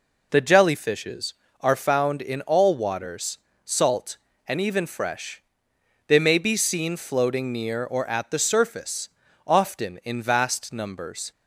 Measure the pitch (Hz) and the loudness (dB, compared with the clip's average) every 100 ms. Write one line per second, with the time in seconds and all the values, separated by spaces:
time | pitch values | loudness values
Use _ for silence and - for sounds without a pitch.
0 | _ _ _ 147 131 185 185 143 - 104 | _ _ _ 0 8 8 8 2 -4 -6
1 | - - - - _ _ 131 135 - 143 | -8 -10 -12 -14 _ _ 0 2 2 2
2 | 143 143 - 135 - 160 196 143 104 95 | 2 -2 -6 -8 0 4 4 2 -2 -4
3 | 92 85 - - _ _ - - 151 104 | -8 -10 -10 -10 _ _ -8 0 2 2
4 | - - _ _ - 143 202 196 165 - | -6 -18 _ _ -6 -4 -2 -2 -4 -6
5 | 95 82 - - _ _ _ _ _ _ | -6 -6 -14 -16 _ _ _ _ _ _
6 | _ 151 156 165 196 220 - 175 160 170 | _ 4 6 2 2 0 0 -2 -4 -6
7 | - 131 127 131 131 120 113 117 123 127 | -2 0 2 0 -4 -4 -4 -4 -4 -4
8 | 127 113 - 151 - 220 226 - - - | -2 -4 -4 -2 2 2 0 -4 -10 -10
9 | - _ _ _ - 170 190 - 101 87 | -10 _ _ _ 2 4 4 -6 -8 -8
10 | 120 120 113 120 123 - - 117 104 92 | -8 -4 2 2 2 -4 -6 -8 -8 -8
11 | 85 - - _ | -10 -10 -14 _